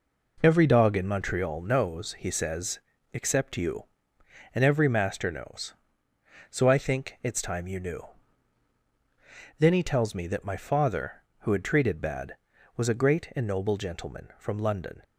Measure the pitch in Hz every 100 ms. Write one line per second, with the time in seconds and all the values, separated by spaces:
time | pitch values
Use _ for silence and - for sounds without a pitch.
0 | _ _ _ - 160 165 156 120 110 101
1 | 92 101 - 90 90 78 90 131 98 82
2 | - - 92 - 80 82 90 - _ _
3 | _ 123 - 135 - - 85 53 - _
4 | _ _ _ - - 131 135 147 147 113
5 | 98 - 92 73 - - - _ _ _
6 | _ _ _ - - - 127 139 - 131
7 | - - 123 - - 87 90 95 92 76
8 | - _ _ _ _ _ _ _ _ _
9 | _ _ _ - - _ 156 180 170 135
10 | 110 98 87 101 101 92 - 143 143 85
11 | 67 - _ _ - 98 - 151 117 80
12 | 76 67 67 - _ _ _ - 117 117
13 | 135 160 - - 110 95 101 104 98 87
14 | 80 58 - - - 104 107 101 78 -
15 | _